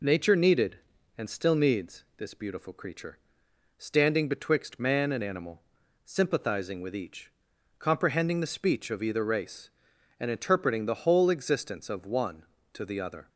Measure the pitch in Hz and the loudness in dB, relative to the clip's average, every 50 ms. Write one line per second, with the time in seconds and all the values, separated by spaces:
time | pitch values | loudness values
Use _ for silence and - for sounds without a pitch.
0 | 147 143 151 165 - 214 202 175 170 185 180 127 110 92 - - _ _ _ _ | 4 4 2 4 6 4 4 6 6 6 6 6 2 0 -2 -12 _ _ _ _
1 | _ _ _ - 113 104 - - - 165 160 151 147 143 123 104 87 87 - - | _ _ _ -12 -10 -10 -8 0 2 2 4 6 4 4 4 2 -2 -8 -16 -20
2 | _ _ _ _ 107 - - _ 107 101 92 - - 95 90 - - 98 82 - | _ _ _ _ -12 -12 -10 _ -8 -8 -8 -8 -12 -12 -16 -12 -12 -12 -12 -12
3 | - 82 76 _ _ _ _ _ _ _ _ _ _ _ _ _ - - - 151 | -14 -14 -16 _ _ _ _ _ _ _ _ _ _ _ _ _ -18 0 4 4
4 | 147 151 151 160 156 139 135 - - - 156 - - - - - 120 131 139 143 | 4 6 4 2 2 0 -2 -4 0 0 0 0 0 -8 -10 -4 0 0 2 2
5 | 143 143 139 123 107 101 92 90 85 85 85 - _ _ _ _ _ _ _ _ | 0 0 -2 -2 -4 -4 -6 -8 -10 -12 -14 -16 _ _ _ _ _ _ _ _
6 | _ - - - 190 180 - - - 120 104 101 92 90 98 90 90 92 92 104 | _ -6 0 0 0 2 0 -2 0 0 -2 -2 -4 -6 -8 -8 -8 -6 -6 -8
7 | 90 80 - - - - _ _ _ _ _ _ _ _ _ _ - 160 160 - | -8 -8 -14 -20 -20 -20 _ _ _ _ _ _ _ _ _ _ 0 0 2 2
8 | - 156 123 165 165 165 170 170 165 156 - - - 190 143 - - - 113 95 | 2 0 0 0 0 0 0 -2 -2 -4 -6 -2 0 0 0 0 -2 -6 -4 -2
9 | 110 110 107 113 110 107 110 107 87 - - - - _ _ _ _ _ _ _ | -2 -2 -2 -2 0 0 -2 -2 -4 -6 -14 -20 -20 _ _ _ _ _ _ _
10 | _ _ _ _ 123 120 117 - - - 190 185 - 139 113 110 107 110 113 - | _ _ _ _ -6 -4 -4 -6 2 2 2 4 4 0 0 0 -2 -4 -4 0
11 | - 165 175 180 180 180 180 143 131 - 147 - - - 101 82 - - 107 92 | 2 4 4 6 6 4 2 0 0 -2 -2 -2 0 -10 -12 -12 -8 -8 -8 -8
12 | 87 98 113 127 120 95 80 80 - _ _ _ _ _ _ - 110 92 101 98 | -6 -4 -2 -2 -2 -2 -6 -12 -20 _ _ _ _ _ _ -10 -8 -6 -6 -6
13 | 92 90 - 80 - _ _ | -6 -6 -10 -14 -18 _ _